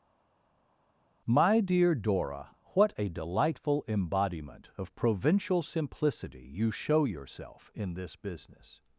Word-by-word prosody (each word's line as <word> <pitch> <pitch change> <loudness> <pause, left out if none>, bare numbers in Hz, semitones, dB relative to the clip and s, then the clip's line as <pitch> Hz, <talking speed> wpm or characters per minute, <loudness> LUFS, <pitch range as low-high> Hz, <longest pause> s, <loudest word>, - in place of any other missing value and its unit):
"My 190 - +5
dear 180 -3 +4
Dora, 95 - -2 0.2
what 205 +2 +5
a 105 -1 -1
delightful 140 - -1
embodiment 95 -7 -2
of 95 0 -9
provincial 155 - +2
simplicity 150 - -4
you 110 +7 0
show 150 +9 +2
yourself 70 - -8
in 100 -4 -5
this 90 0 -9
business!" - - -12
110 Hz, 105 wpm, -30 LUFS, -, 0.2 s, My